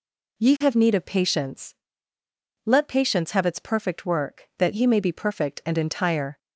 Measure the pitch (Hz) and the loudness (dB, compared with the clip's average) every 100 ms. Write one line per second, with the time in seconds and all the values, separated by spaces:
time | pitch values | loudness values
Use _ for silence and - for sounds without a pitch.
0 | _ _ _ _ 233 285 285 226 226 202 | _ _ _ _ 2 4 2 4 4 2
1 | - 190 180 165 135 131 - _ _ _ | 0 -2 0 -2 -4 -10 -18 _ _ _
2 | _ _ _ _ _ _ - 262 294 262 | _ _ _ _ _ _ 2 2 2 -2
3 | 269 185 165 202 180 - - 220 196 170 | 0 -2 0 0 -2 -4 -6 -4 -4 -6
4 | 175 165 143 - - _ 175 208 247 220 | -2 -2 -2 -10 -20 _ -2 2 2 2
5 | 180 - 208 - 147 - - 160 156 - | 0 -4 -6 -4 -6 -4 -4 -2 -2 -2
6 | 180 160 139 143 _ | -2 -2 -4 -8 _